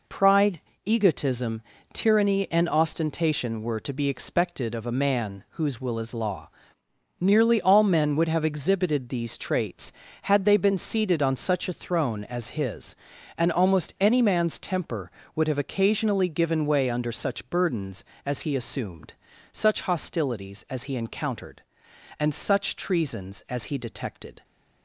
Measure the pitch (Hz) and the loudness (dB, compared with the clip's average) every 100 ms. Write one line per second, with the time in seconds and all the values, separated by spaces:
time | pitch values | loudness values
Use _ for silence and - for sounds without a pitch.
0 | _ - 196 196 208 175 _ _ - 220 | _ 2 4 6 4 0 _ _ -2 4
1 | 185 - 139 120 120 113 _ - _ - | 4 4 -2 0 -2 -4 _ -20 _ -2
2 | 220 214 202 196 196 165 170 156 160 - | 2 4 4 2 0 0 2 2 0 0
3 | 156 - 165 147 117 113 113 110 - 135 | -4 0 0 0 -2 -4 -2 -4 -4 -2
4 | 139 139 - - 180 - 117 113 113 123 | -2 -2 -2 -2 -2 -2 -4 -2 -2 0
5 | 139 127 107 101 - - 151 120 127 113 | 2 0 -2 -6 -12 -4 -4 -2 -4 -4
6 | 113 117 110 85 78 _ _ _ _ _ | -4 -2 -4 -4 -12 _ _ _ _ _
7 | _ _ 185 208 226 233 - 208 214 165 | _ _ 2 4 4 4 6 6 6 4
8 | 147 147 165 160 156 147 139 190 165 147 | 2 2 2 2 0 -2 0 0 2 0
9 | 120 123 117 - - 139 107 - - - | -2 -4 -4 -6 -2 0 0 -6 -18 -18
10 | - - - 202 190 202 196 196 - 220 | -20 -14 0 2 6 4 4 0 -2 -2
11 | 208 165 135 135 - 180 - - - 175 | 2 2 2 0 -2 -2 -2 -8 -2 0
12 | 135 107 104 123 - 156 131 90 - - | 0 -2 -4 -8 -6 -4 -4 -4 -14 -20
13 | - - - - 170 165 190 190 - - | -20 -20 -20 -2 0 4 4 2 0 0
14 | 202 254 226 180 170 - - 185 - 110 | 2 4 4 2 0 -4 -4 -4 -2 -6
15 | 90 - - - 156 143 - - 196 214 | -8 -16 -10 -2 0 0 -2 2 2 2
16 | 220 196 185 151 160 160 147 143 131 120 | 0 2 0 0 0 2 2 2 2 0
17 | 120 - 143 - - 175 175 117 98 95 | -4 -4 -6 -6 -4 0 0 -2 -6 -10
18 | - - - 143 156 139 - 143 104 82 | -16 -10 -6 -4 -2 -4 -2 -4 -6 -8
19 | 76 - _ - - - 214 208 - 170 | -16 -20 _ -20 -20 0 0 0 -2 -2
20 | - 170 143 107 98 98 - 131 - 131 | -2 -2 -2 -2 -8 -12 -8 -8 -4 -4
21 | 113 - 147 120 80 - _ _ _ - | -4 -4 -4 -4 -10 -16 _ _ _ -20
22 | - - 151 - - 202 - - - 175 | -20 -4 -2 -2 0 0 0 -10 -2 -2
23 | 151 107 92 98 - 123 - 139 117 - | 0 -4 -8 -12 -6 -6 -4 -6 -6 -6
24 | 110 _ 76 - _ _ _ _ | -8 _ -16 -16 _ _ _ _